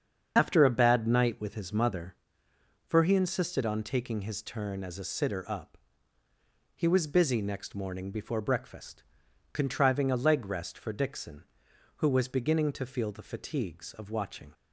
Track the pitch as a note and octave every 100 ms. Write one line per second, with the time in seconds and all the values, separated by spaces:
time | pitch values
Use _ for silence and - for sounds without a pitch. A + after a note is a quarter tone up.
0 | _ _ _ A3+ B3 E3+ C3+ A#2 A#2+ A#2+
1 | A2+ B2 B2 - G#2 A2+ F2+ G#2 A#2+ F2+
2 | E2+ - _ _ _ _ _ _ _ E3
3 | E3 G3 F3+ - E3 - A2+ G#2+ G#2 C3
4 | B2 A2 G2 G#2 - A2+ G#2 G2 F#2 F2
5 | F#2 - C3+ G2 F#2 G2 D#2 - _ _
6 | _ _ _ _ _ _ _ _ E3+ F#3
7 | D#3 E3+ D3+ A#2+ G2+ G2+ - G2+ F#2+ F#2
8 | F#2+ G#2 - A2+ G#2+ B2+ - - - -
9 | _ _ _ _ _ - C3+ - C3+ B2+
10 | C3+ B2+ C#3+ D3+ G2+ F2+ - - - G#2
11 | C3+ - - D2 - _ _ _ _ _
12 | D3+ C3 B2+ C3 A#2+ D#3+ D3+ - B2+ -
13 | G#2+ G2+ - A#2 - D3 G2 D#2 - -
14 | G#2 A2 G2 - D2 _ _